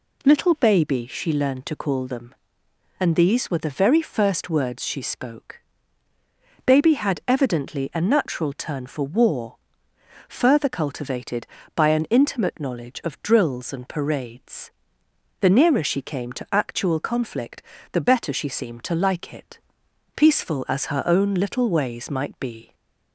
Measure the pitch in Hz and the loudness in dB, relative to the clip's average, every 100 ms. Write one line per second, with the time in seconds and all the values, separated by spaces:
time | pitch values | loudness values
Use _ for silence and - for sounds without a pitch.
0 | _ _ 269 294 359 330 226 196 156 127 | _ _ 4 4 4 4 4 4 2 -2
1 | 120 - 175 147 143 131 - 151 143 135 | -4 -6 -2 0 0 -4 -8 -6 -2 -2
2 | 131 123 120 _ _ _ _ _ _ _ | -4 -8 -10 _ _ _ _ _ _ _
3 | 175 165 175 240 - 165 151 - 196 320 | 0 4 4 2 -2 -4 -4 2 4 4
4 | - - 202 185 - 160 127 120 - 147 | 0 0 0 0 -2 0 0 -4 -8 -8
5 | - - 123 113 - - _ _ _ _ | -8 -10 -10 -12 -18 -20 _ _ _ _
6 | _ _ _ _ _ _ - 277 320 294 | _ _ _ _ _ _ 4 6 6 2
7 | 202 180 - 262 277 160 139 143 135 165 | 0 -2 0 2 2 0 -2 -6 -4 -2
8 | 180 277 - - 156 139 - 139 123 - | 2 0 0 -4 -4 -4 -6 -6 -6 -6
9 | 139 185 233 135 113 - _ _ _ _ | -2 2 2 2 -6 -14 _ _ _ _
10 | _ - - - 247 294 269 - 147 - | _ -20 -20 0 2 4 2 -2 -4 -4
11 | 143 127 - 120 - - - - 156 156 | -6 -6 -4 -6 -8 -20 -8 0 2 2
12 | 160 254 285 - 185 - 139 120 120 - | 4 4 4 2 -2 -2 -8 -6 -10 -8
13 | 160 - - 226 165 127 - 127 123 156 | -8 -8 2 2 2 -2 -8 -10 -8 -4
14 | 143 147 120 120 _ - - _ _ _ | -2 -2 -4 -14 _ -20 -20 _ _ _
15 | _ _ _ _ 180 202 339 247 147 143 | _ _ _ _ 4 6 6 4 0 -6
16 | - 139 120 - - 202 - - 185 160 | -6 -6 -6 -10 -4 -2 -2 -4 -2 -2
17 | - 240 233 135 120 - - - - 170 | -2 -4 -4 -6 -8 -14 -20 -20 -4 -2
18 | 160 254 - 131 143 - 120 117 - 165 | 2 0 0 -4 -6 -6 -10 -10 -4 -2
19 | 190 180 - 107 _ - _ _ _ _ | 0 -2 -8 -16 _ -20 _ _ _ _
20 | _ - 311 - - 143 - 139 - 143 | _ 4 4 4 -4 -4 -2 -4 -2 -2
21 | - 180 202 190 196 - 240 165 131 120 | 2 2 2 0 -2 -2 0 0 -2 -6
22 | - 135 143 - 131 113 113 _ _ _ | -6 -4 -4 -6 -8 -8 -20 _ _ _
23 | _ | _